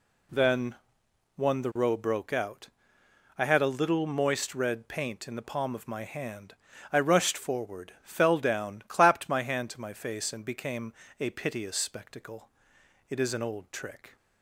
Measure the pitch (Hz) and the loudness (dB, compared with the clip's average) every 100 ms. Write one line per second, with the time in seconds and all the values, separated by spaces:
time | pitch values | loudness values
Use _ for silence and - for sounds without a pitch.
0 | _ _ _ 131 127 127 120 120 _ _ | _ _ _ 4 4 4 -2 -8 _ _
1 | _ _ _ - 139 135 123 117 120 113 | _ _ _ -2 0 2 -2 2 2 2
2 | 113 110 - 135 104 - - _ _ _ | 2 0 0 -2 -2 -8 -20 _ _ _
3 | _ _ _ - 131 151 135 131 156 165 | _ _ _ -4 4 4 4 0 2 2
4 | 156 143 143 135 - 131 123 117 - - | 0 2 2 2 -2 -2 0 -2 -6 -6
5 | 135 104 - 117 117 147 135 120 - 110 | -6 -6 -10 -10 -6 -4 -4 -4 -8 -10
6 | 110 147 127 104 101 - _ - - 147 | -8 -8 -10 -10 -16 -20 _ -20 2 2
7 | 143 175 - - - 127 107 95 90 - | 6 4 4 -4 -4 -4 -4 -10 -14 -20
8 | - - 165 165 127 107 104 104 - - | -16 4 4 6 2 0 -4 -10 -8 6
9 | 175 170 - 131 127 127 120 123 107 101 | 8 8 0 -2 0 -4 -4 -8 -12 -8
10 | 123 110 - 113 107 120 143 120 113 - | -6 -4 -6 -6 -8 -6 -6 -6 -8 -14
11 | - - 123 - 156 123 101 - - 104 | -20 -6 -6 -4 -4 -4 -6 -4 -6 -8
12 | - - - 110 - _ _ _ _ _ | -16 -18 -16 -16 -18 _ _ _ _ _
13 | _ 131 127 117 117 104 92 - 101 90 | _ -2 -2 0 -4 -6 -10 -12 -12 -14
14 | - _ _ _ | -20 _ _ _